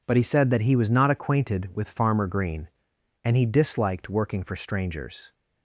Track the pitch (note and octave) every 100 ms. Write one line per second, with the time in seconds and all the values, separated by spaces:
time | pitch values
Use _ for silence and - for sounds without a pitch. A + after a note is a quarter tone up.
0 | - A#2+ A#2 D3 C3+ A#2+ A2+ B2+ G#2+ B2
1 | C#3 C#3+ - C#3+ C3 F#2+ F#2+ G2 G2+ -
2 | A2+ G#2+ G2 G2 F2+ D#2 D#2+ _ _ _
3 | _ _ A#2 B2 A#2 B2 D3+ - G#2 F#2
4 | - G2+ G#2 G2+ F2+ F2+ - G2+ F#2 D#2+
5 | B1 - - _ _ _